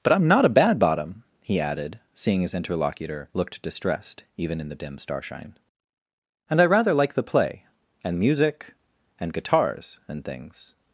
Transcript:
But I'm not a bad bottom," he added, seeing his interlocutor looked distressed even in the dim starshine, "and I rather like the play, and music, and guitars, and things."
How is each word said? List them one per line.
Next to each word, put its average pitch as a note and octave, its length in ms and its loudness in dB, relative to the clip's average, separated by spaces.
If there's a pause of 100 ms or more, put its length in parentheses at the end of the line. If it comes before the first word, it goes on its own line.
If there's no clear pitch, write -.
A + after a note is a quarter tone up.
But C#3+ 100 4
I'm F3+ 140 4
not G3 180 4
a D#3 40 4
bad E3+ 300 4
bottom," E2 440 0 (180)
he F#2+ 180 -2
added, D2 400 -4 (160)
seeing G2 260 0
his F2+ 140 -2
interlocutor D2+ 800 -4
looked - 280 -4
distressed - 640 -4 (120)
even E2 240 -4
in D2+ 100 -8
the D2 120 -12
dim C#2+ 160 -10
starshine, C#2 560 -10 (960)
"and D#3 100 4
I F3 60 10
rather G3+ 300 4
like C#3+ 180 2
the B2 160 -2
play, G2+ 360 0 (360)
and F2 160 -2
music, D3 580 0 (440)
and A2+ 140 -4
guitars, - 760 0
and D2+ 160 -10
things." - 500 -12 (200)